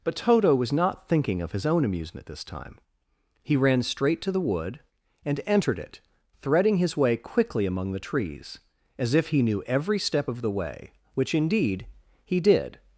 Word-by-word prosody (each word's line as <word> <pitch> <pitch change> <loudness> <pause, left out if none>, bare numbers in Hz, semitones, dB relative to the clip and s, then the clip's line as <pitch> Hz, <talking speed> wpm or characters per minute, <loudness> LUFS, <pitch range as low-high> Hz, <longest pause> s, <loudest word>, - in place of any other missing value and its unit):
But 165 - -3
Toto 230 -10 +5
was 125 0 -1
not 185 +4 0
thinking 130 - 0
of 85 - -7
his 100 -1 -5
own 160 -1 +3
amusement 85 -5 -6
this - - -11
time. - - -14 0.6
He 150 - +1
ran 130 -2 +4
straight 140 +6 0
to 195 - -2
the 190 0 -1
wood, 85 - -3 0.4
and 145 -1 -2
entered 205 -1 +2
it, - - -14 0.4
threading 185 +9 +3
his 175 -3 0
way 125 -5 +3
quickly 220 - -1
among 95 0 -3
the 95 - -5
trees, 95 - -6 0.4
as 125 -1 -2
if 160 0 +4
he 150 -5 +2
knew 105 -4 0
every 145 - 0
step 145 -7 -1
of 120 -1 -5
the 110 -3 -1
way, 85 -10 -7 0.2
which, 135 +4 -1
indeed, 155 - 0 0.4
he 180 - 0
did. 200 +4 +3
140 Hz, 185 wpm, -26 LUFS, 105-175 Hz, 0.6 s, Toto